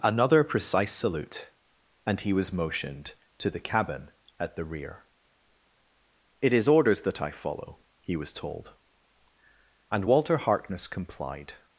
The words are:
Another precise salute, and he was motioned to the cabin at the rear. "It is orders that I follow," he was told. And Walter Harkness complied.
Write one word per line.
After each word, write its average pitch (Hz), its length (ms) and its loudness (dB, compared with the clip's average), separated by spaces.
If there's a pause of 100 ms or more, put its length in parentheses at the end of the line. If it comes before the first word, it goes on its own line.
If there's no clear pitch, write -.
Another 123 400 4
precise 101 520 2
salute, - 580 -2 (540)
and 101 160 -2
he 101 100 -2
was 95 220 0
motioned 73 640 -6 (220)
to 101 120 -2
the 85 100 -8
cabin 80 520 -4 (280)
at 87 160 -6
the 85 80 -6
rear. 80 420 -10 (1300)
"It 123 140 4
is 113 140 4
orders 143 340 6
that - 180 -4
I 73 120 -4
follow," - 480 -10 (240)
he 87 120 -4
was 76 160 -6
told. 78 420 -10 (1160)
And 101 140 -2
Walter 151 340 4
Harkness - 520 -2
complied. 73 640 -10 (260)